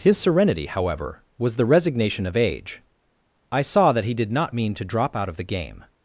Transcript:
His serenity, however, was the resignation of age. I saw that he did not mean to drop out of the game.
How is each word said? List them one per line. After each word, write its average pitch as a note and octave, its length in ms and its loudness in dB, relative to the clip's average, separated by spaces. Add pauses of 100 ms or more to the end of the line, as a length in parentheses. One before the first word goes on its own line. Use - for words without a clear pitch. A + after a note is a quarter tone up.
His G3+ 160 6
serenity, E3 480 2
however, D#2+ 560 -6 (160)
was A#2 200 -2
the B2 80 2
resignation A#2+ 600 2
of F2+ 100 -6
age. D#2+ 460 -2 (680)
I C3+ 120 0
saw F3+ 280 4
that A#2 140 0
he A#2+ 100 -2
did A2+ 180 -2
not C#3+ 240 -2
mean A2 200 -2
to G2+ 100 -8
drop A2+ 320 -4
out G2 140 -4
of D#2+ 80 -12
the F#2 60 -8
game. C2+ 420 -8 (180)